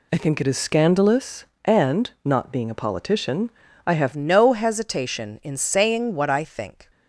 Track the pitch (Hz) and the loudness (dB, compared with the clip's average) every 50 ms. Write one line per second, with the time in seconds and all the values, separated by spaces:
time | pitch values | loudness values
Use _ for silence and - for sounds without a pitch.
0 | _ _ - 170 - 160 151 - 147 135 127 - - - - 156 156 165 180 190 | _ _ -4 0 0 0 -2 0 0 -2 -2 -2 -4 0 2 4 4 4 4 4
1 | 196 202 226 262 - - - - - _ _ _ - - 220 214 147 131 139 202 | 4 4 2 2 -2 -6 -16 -18 -18 _ _ _ 0 2 4 4 4 2 2 -2
2 | 247 - _ _ _ 139 139 120 - - - 131 113 113 110 - - 107 95 87 | -2 -4 _ _ _ 0 0 0 0 -2 -6 -6 -4 -4 -8 -6 -6 -4 -4 -6
3 | - - 123 - - - 127 180 226 233 _ _ _ _ _ _ _ - 175 151 | -2 -2 -2 -2 -2 -4 -4 -4 -4 -6 _ _ _ _ _ _ _ -2 0 0
4 | 143 123 151 147 143 156 180 202 233 262 254 208 220 226 214 220 220 - - 160 | 0 -2 -2 -4 -2 2 4 6 6 6 4 2 -2 -2 -2 -4 -6 -6 -6 -6
5 | 127 123 - - 113 104 107 - _ 147 139 131 - - - 190 208 220 226 226 | -6 -6 -6 -8 -8 -10 -12 -12 _ -10 -6 -6 -4 0 2 2 2 2 0 -2
6 | 240 240 196 143 143 143 135 147 160 - - - 107 - _ _ - _ _ _ | -2 -4 -2 -2 0 0 0 -2 -2 -6 -10 -12 -12 -12 _ _ -20 _ _ _
7 | _ | _